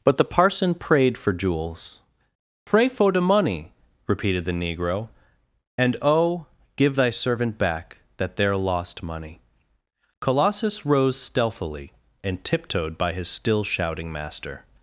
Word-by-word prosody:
But 135 -1 +5
the - - +5
parson 190 0 +3
prayed 135 -7 +3
for 105 - 0
Jules. 85 -2 -5 0.7
"Pray 225 +5 +5
fo' 210 -6 +3
de 185 -1 +2
money!" 180 - +2 0.4
repeated 90 -4 0
the 90 - -1
negro. 85 +4 -3 0.7
"And 125 -1 +2
oh, 165 +2 +2 0.3
give 140 0 +2
thy 130 -2 +4
servant 120 -1 -1
back 85 -5 -2 0.2
that 90 -1 -5
there 100 -1 +2
lost 90 -2 -3
money!" 80 -2 -10 0.8
Colossus 205 - +1
rose 135 -2 +3
stealthily, 110 - -2 0.3
and 95 -1 -5
tiptoed 85 - -2
by 90 -1 -1
his 90 -1 -1
still 110 -2 +1
shouting 80 -4 -3
master. 75 -1 -6
105 Hz, 135 wpm, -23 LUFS, 85-145 Hz, 0.8 s, But